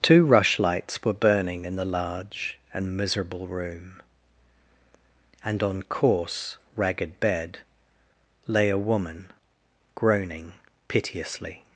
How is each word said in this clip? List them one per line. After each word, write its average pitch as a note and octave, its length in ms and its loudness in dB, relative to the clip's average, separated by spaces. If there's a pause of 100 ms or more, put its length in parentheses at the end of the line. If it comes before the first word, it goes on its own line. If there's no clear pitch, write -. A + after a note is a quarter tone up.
Two E3 240 8
rushlights G2 800 4
were A2 80 2
burning G2 500 2
in F2+ 120 -6
the F#2+ 100 -4
large F2+ 720 -6 (140)
and F#2+ 240 -4
miserable F#2 480 -4
room, F2+ 560 -10 (1400)
and G#2+ 160 -2
on F#2+ 220 -2
coarse - 760 -2 (180)
ragged F#2 440 -2
bed F2 400 -2 (880)
lay G#2+ 220 2
a G2 100 0
woman F#2+ 460 -2 (680)
groaning F2+ 600 -2 (340)
piteously. - 800 -6 (100)